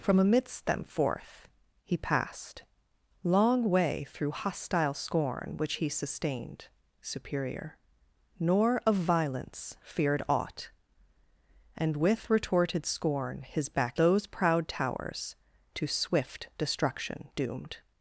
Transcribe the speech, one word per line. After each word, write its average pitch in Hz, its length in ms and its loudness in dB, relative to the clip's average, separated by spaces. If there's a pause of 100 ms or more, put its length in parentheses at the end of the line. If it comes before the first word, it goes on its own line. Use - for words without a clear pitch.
From 190 160 4
amidst 208 480 2
them - 180 -2
forth - 640 -2 (380)
he 180 100 0
passed, - 680 -4 (600)
Long 220 460 4
way 170 400 2
through 147 220 -2
hostile 160 640 -2
scorn, - 640 -2
which 151 180 -2
he 151 140 0
sustained - 800 -6 (340)
Superior, - 720 -6 (640)
nor 208 480 4
of 214 80 4
violence 165 880 0
feared 143 440 0
aught; - 440 -2 (1040)
And 160 180 0
with 180 360 0
retorted 175 560 2
scorn 135 560 -2
his - 260 -2
back 127 300 0
those 180 300 4
proud 165 420 0
towers - 680 -6 (400)
to 147 120 -2
swift - 720 -2
destruction - 760 -4
doomed. 139 420 -6 (240)